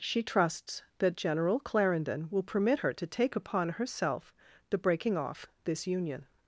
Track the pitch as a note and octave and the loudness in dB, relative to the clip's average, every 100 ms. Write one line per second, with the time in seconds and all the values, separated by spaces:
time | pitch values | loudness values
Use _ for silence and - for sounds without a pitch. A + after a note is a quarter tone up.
0 | - A#3 A3+ A3 E3+ - - - - _ | 0 -2 2 4 4 0 -10 -14 -14 _
1 | F#3 F3 F3 D3+ E3+ B3 - A3 G3 E3 | 0 2 -2 2 2 0 0 2 4 2
2 | D3 B2 D#3+ G3 F#3+ G#3 G#3 C#4 D3 - | 0 -4 -2 -2 0 2 2 2 0 -2
3 | E3 - C4 G3+ - F#3+ E3+ E3+ B3 - | -8 0 0 0 -2 -2 -2 -2 -6 -2
4 | D#3+ B2+ - _ - - _ F3+ F#3 E3 | -2 -2 -8 _ -20 -20 _ 0 2 2
5 | A#3 F3+ C3 - - _ - E3 F#3 F#3 | 2 0 -2 -8 -16 _ -4 -4 -2 -2
6 | E3+ C3 C3+ _ | -2 -6 -12 _